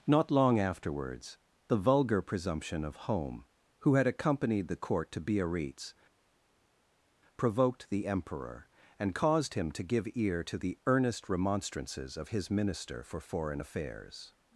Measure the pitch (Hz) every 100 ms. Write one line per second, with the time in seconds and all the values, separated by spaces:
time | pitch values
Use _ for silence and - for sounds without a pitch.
0 | - 147 160 139 131 113 95 87 85 71
1 | 65 62 - - _ _ _ 117 98 139
2 | 127 104 - 101 90 78 - 82 76 -
3 | - 101 69 60 - _ _ _ 151 135
4 | 127 - 160 139 123 107 85 92 - 92
5 | 80 - 82 104 85 85 71 - - _
6 | _ _ _ _ _ _ _ _ _ _
7 | _ _ _ - 123 107 127 127 - 101
8 | 98 98 - 73 62 60 - _ - _
9 | 101 90 156 160 139 110 80 - 90 117
10 | 104 120 104 85 80 95 90 - - 131
11 | 123 110 - 90 95 101 - - 67 -
12 | 65 78 78 110 90 101 104 82 - 62
13 | 64 80 - 87 78 71 - 92 71 53
14 | 50 - - _ _